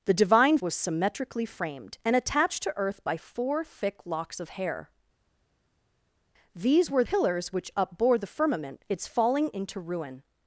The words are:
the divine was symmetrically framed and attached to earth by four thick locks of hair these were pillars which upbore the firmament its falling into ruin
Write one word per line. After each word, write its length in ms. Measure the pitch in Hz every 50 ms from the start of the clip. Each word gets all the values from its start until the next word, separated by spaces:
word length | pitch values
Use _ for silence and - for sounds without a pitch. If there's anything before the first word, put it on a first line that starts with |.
| _
the 80 | - 185
divine 420 | 185 208 180 220 226 254 285 311 269
was 140 | 185 170 -
symmetrically 680 | - - 170 160 165 185 208 - - 262 _ - 233 233
framed 540 | - - - 185 156 143 135 110 - - _ _
and 100 | 226 240
attached 480 | 254 - - - 294 320 359 - -
to 100 | - - -
earth 260 | - 196 196 202 -
by 140 | _ 139 160
four 480 | 165 - - _ - 240 262 285 311 330
thick 420 | - - - - 196 196 - -
locks 320 | 175 165 160 165 _ - -
of 120 | 175 -
hair 380 | - - 190 175 131 80 78 _ _ _ _ _ _ _ _ _ _ _ _ _ _ _ _ _ _ _ _ _ _ _ _ _ _ _ _ _ _ _ _ _ _
these 340 | 170 180 247 285 339 349 -
were 140 | 277 262 240
pillars 480 | - - 403 311 190 180 175 175 -
which 180 | - 185 - - _
upbore 420 | 196 190 - 170 - 226 254 247 220
the 80 | 196
firmament 560 | - - - 302 311 226 160 151 135 135 - _ _
its 180 | 170 170 -
falling 440 | - - - 220 240 262 285 302 294 -
into 240 | 196 196 - - 196
ruin 460 | 170 165 180 170 151 135 131 131 _ _ _ _ _